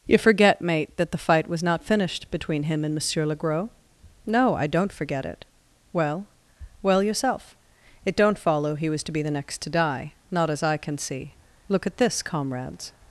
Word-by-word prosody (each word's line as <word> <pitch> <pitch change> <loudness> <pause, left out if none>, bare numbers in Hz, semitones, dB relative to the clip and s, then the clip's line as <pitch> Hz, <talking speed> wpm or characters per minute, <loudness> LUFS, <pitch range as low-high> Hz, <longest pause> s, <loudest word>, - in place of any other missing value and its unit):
"You 220 - +8
forget, 210 -2 +7
mate, 160 -3 -1
that 175 -2 0
the 180 - -3
fight 160 -1 +3
was 170 0 -4
not 170 -2 0
finished 205 -6 0
between 160 -4 -3
him 155 0 -1
and 155 0 -2
Monsieur 155 +1 0
Le 155 0 -1
Gros?" 160 +6 -2 0.6
"No, 235 0 +4
I 145 - 0
don't 170 +6 +1
forget 140 -3 -5
it. - - -11 0.5
Well?" 165 +3 -1 0.5
"Well, 195 -1 +4
yourself!" 215 +5 -1 0.5
"It 190 -3 -1
don't 210 -1 +5
follow 150 -2 0
he 160 +1 -2
was 155 -1 -2
to - - -8
be 155 - -1
the 150 0 -3
next 145 -1 -5
to - - -6
die, 155 -2 0 0.2
not 170 -3 +1
as 150 +1 -3
I 155 -1 +2
can 150 -1 -7
see. 140 -1 -7 0.4
Look 195 +1 +1
at 200 - -4
this, 245 -4 +3
comrades! 130 - -6
160 Hz, 195 wpm, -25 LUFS, 150-190 Hz, 0.6 s, You